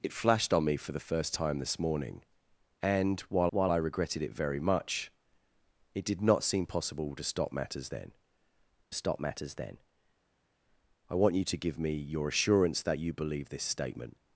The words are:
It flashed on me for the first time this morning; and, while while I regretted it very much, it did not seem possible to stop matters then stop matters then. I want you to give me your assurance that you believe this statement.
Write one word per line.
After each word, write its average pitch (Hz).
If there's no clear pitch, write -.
It 82
flashed 113
on 82
me 73
for -
the 76
first 80
time 76
this -
morning; 73
and, 98
while 87
while 95
I 85
regretted 80
it 62
very 71
much, -
it 95
did 95
not 107
seem 92
possible 76
to 71
stop -
matters 67
then 50
stop -
matters 73
then. 50
I 80
want 92
you 92
to -
give 80
me 78
your 76
assurance 90
that 78
you 82
believe 76
this 69
statement. 58